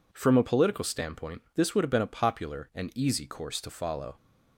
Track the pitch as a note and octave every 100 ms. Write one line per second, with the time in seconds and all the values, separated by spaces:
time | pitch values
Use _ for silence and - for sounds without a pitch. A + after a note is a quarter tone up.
0 | _ - C3 B2+ A#2+ B2 F#3+ - - -
1 | E2 D#2+ D#2+ E2+ _ - F3 G#3+ E3 B2
2 | G#2 - A#2 - D2+ C#2+ D2+ - F#2 -
3 | C#3 F#2 C#2 - D#2 - - - E2+ D2+
4 | B1+ - _ _ _